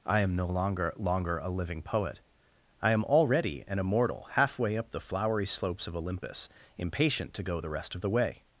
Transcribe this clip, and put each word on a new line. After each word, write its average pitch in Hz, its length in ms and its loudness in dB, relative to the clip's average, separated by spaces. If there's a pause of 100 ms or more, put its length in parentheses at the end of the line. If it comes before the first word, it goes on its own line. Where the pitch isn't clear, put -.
I 104 160 4
am 95 140 2
no 90 120 0
longer 90 500 0
longer 87 400 0
a 78 120 -4
living 85 340 -4
poet. 98 380 -2 (600)
I 110 100 2
am 110 140 2
already 123 640 2
an 98 100 0
immortal 101 540 0
halfway 123 440 2
up 110 140 -4
the - 100 -4
flowery 104 460 0
slopes 90 400 0
of 85 100 -6
Olympus, 87 540 -2 (300)
impatient 95 560 0
to 98 80 -6
go 87 180 -2
the 78 80 -6
rest 76 240 -4
of 90 80 -6
the 101 80 0
way. 107 320 0 (180)